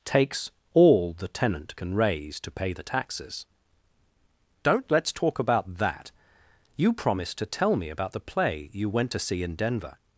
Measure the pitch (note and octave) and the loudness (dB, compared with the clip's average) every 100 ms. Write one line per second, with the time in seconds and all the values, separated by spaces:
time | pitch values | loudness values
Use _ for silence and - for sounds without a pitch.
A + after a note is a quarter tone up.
0 | - C#3 C3+ - - _ _ E3 F3 G#2+ | 2 2 2 -2 -10 _ _ 8 8 8
1 | F2 F2 F#2 - A#2+ D#2 D2+ - F2+ G2 | 2 -6 -8 -2 0 -2 -8 -10 -4 0
2 | A2 D#2+ D2+ - - - F#2+ F2 - C3 | 0 0 -6 -12 -12 -6 -6 -6 -6 -6
3 | - - - - - _ _ _ _ _ | -6 -12 -12 -14 -16 _ _ _ _ _
4 | _ _ _ _ _ _ C#3+ G#3+ C4 D#3 | _ _ _ _ _ _ 2 2 2 0
5 | - - E3 - A#2+ A#2 F#2+ F2 G#2 - | 0 -2 -2 0 2 2 0 -2 -2 -4
6 | - _ _ _ _ _ _ - G3 A#3 | -16 _ _ _ _ _ _ 0 0 2
7 | - F#2+ F2 - G#2+ - G3+ D#3+ D#2+ D2+ | 0 0 -4 -6 -8 0 0 0 -2 -6
8 | F#2+ G#2+ - - D#3+ D#2 D2 G2 G#2 A2 | -4 -6 -6 -2 -2 -2 -8 -4 -2 0
9 | B2 - - F2+ F2 E2 A2 B2 D2+ - | -2 -4 -4 -2 -4 -2 -2 -2 -6 -16
10 | _ | _